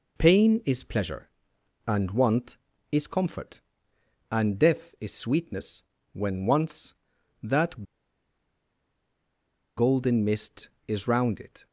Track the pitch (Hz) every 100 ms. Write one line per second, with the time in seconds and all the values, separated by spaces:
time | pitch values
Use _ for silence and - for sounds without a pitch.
0 | _ _ 165 196 220 220 - 127 - 110
1 | 92 71 - _ _ _ _ _ - 104
2 | 92 107 123 117 123 - _ _ _ 147
3 | - 185 185 - - - _ _ _ _
4 | _ _ _ 113 107 98 160 - - _
5 | 104 - 117 151 165 92 - - _ _
6 | _ 98 101 92 98 147 160 - - _
7 | _ _ _ _ 110 143 170 - 101 _
8 | _ _ _ _ _ _ _ _ _ _
9 | _ _ _ _ _ _ _ - 120 135
10 | 127 120 104 107 - - - _ - 107
11 | - 120 123 101 - - -